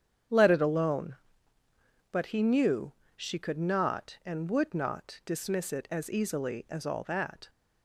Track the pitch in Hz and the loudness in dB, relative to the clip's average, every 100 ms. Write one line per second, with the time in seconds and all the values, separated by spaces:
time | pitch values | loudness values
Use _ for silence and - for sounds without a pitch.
0 | _ _ _ 226 208 170 151 160 160 143 | _ _ _ 6 8 8 4 2 0 0
1 | - 135 _ _ _ _ _ _ _ _ | -4 -14 _ _ _ _ _ _ _ _
2 | _ 180 170 214 220 262 247 123 143 _ | _ -4 -2 2 4 4 4 2 -2 _
3 | _ - - 175 - 151 170 190 165 - | _ -14 -8 -6 -4 -2 0 2 0 -2
4 | - - - 160 165 254 302 165 135 - | -10 -16 -8 -6 -2 0 0 0 -2 -4
5 | - - - 165 - 190 - 143 - 170 | -12 -18 -6 -6 -2 -4 -2 -6 -4 -6
6 | - 214 214 151 131 117 - 160 147 123 | -2 -2 -2 -2 -2 -6 -8 -6 -4 -6
7 | - 180 - - - _ _ _ | -4 -4 -4 -10 -20 _ _ _